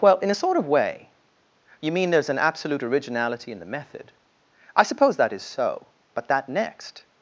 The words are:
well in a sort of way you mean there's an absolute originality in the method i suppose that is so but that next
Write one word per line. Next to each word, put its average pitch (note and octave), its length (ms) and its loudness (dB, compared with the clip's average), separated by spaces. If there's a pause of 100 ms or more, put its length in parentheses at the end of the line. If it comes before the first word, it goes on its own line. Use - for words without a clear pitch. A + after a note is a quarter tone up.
well G3 160 8
in G3 140 -2
a G3+ 40 0
sort F4+ 240 0
of G3 120 0
way B2+ 420 0 (680)
you D#3 120 -2
mean F3+ 180 0
there's D3+ 200 2
an C3+ 80 -2
absolute D3 440 -2
originality A#2+ 720 -4
in G2+ 80 -12
the E2 60 -14
method - 460 -14 (640)
i G#3 80 6
suppose A#3+ 320 2
that A2+ 160 2
is G2 100 -10
so - 460 -6 (260)
but - 140 -8
that C3+ 200 -2
next - 560 -8 (180)